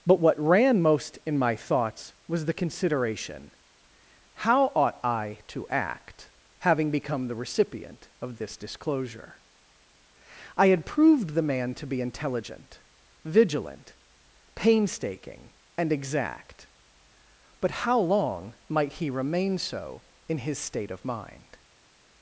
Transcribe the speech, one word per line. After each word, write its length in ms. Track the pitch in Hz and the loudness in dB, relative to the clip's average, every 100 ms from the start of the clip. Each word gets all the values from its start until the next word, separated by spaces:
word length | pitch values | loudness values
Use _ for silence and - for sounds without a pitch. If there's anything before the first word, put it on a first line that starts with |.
But 140 | 170 180 | 6 6
what 280 | 160 147 151 | 6 4 4
ran 340 | 185 269 220 | 6 6 4
most 380 | 160 151 - - | 4 4 0 -10
in 120 | - 147 | -2 0
my 180 | 123 | 0
thoughts 580 | 110 - 139 113 - - _ - | -2 0 0 0 -4 -20 _ -6
was 180 | 165 | -4
the 80 | 151 | -2
consideration 960 | - 170 - 180 147 120 107 - 73 71 _ _ _ _ _ _ _ _ - | -2 -4 -2 0 0 0 -4 -8 -12 -16 _ _ _ _ _ _ _ _ -4
how 280 | 214 262 262 160 | 2 4 4 2
ought 240 | 131 - | 0 0
I 360 | 123 117 107 107 - | -2 -2 -4 -8 -12
to 180 | - - | -12 -4
act, 600 | 139 90 - - - - _ _ _ | -4 -4 -8 -14 -20 -20 _ _ _
having 340 | 185 156 151 | 0 2 2
become 340 | 147 - 143 127 | -2 -4 -6 -4
the 80 | |
recipient 760 | 113 127 - 202 104 82 78 - _ | -6 -4 0 0 -2 -12 -18 -20 _
of 160 | 127 113 | -12 -8
this 200 | 107 - | -10 -10
disclosure? 840 | 104 - - 139 127 113 - - _ _ _ _ _ _ _ _ - - - - | -12 -8 -4 -4 -4 -10 -18 -20 _ _ _ _ _ _ _ _ -20 -20 -10 4
I 120 | 190 | 6
had 180 | 185 - | 4 2
proved 440 | - 311 302 170 | 6 6 6 2
the 120 | 151 | 0
man 320 | 156 131 123 | 0 0 -2
to 120 | 123 135 | -6 -4
be 140 | 131 | -4
intelligent, 760 | 123 - 151 123 - - - - _ _ _ _ | -4 -4 -4 -4 -6 -16 -18 -20 _ _ _ _
vigilant, 680 | 160 180 208 139 80 69 - - _ _ _ _ _ | 2 4 4 2 -4 -12 -20 -20 _ _ _ _ _
painstaking, 960 | - 226 220 208 - 113 92 - 52 - _ _ - | 0 2 4 2 -2 -8 -8 -14 -16 -20 _ _ -4
and 140 | 165 | 0
exact; 760 | 147 135 147 98 57 - - - _ _ _ _ _ _ _ _ _ | 0 0 -2 -2 -8 -18 -20 -20 _ _ _ _ _ _ _ _ _
but 240 | 180 - | -4 -2
how 160 | 233 247 | 0 2
long 560 | 170 202 143 90 98 - _ | 4 2 2 -4 -10 -16 _
might 240 | 156 147 | -2 -2
he 180 | - 135 | -2 -4
remain 480 | 131 135 170 196 185 | -2 -2 -2 0 -2
so, 440 | - 104 76 64 _ _ - | -4 -8 -10 -14 _ _ -8
in 100 | 160 | -6
his 200 | 131 139 | -4 -6
state 340 | - 123 101 | -6 -6 -6
of 120 | 92 | -8
mind? 540 | 131 113 - - - - _ _ _ _ _ _ | -6 -8 -10 -18 -20 -20 _ _ _ _ _ _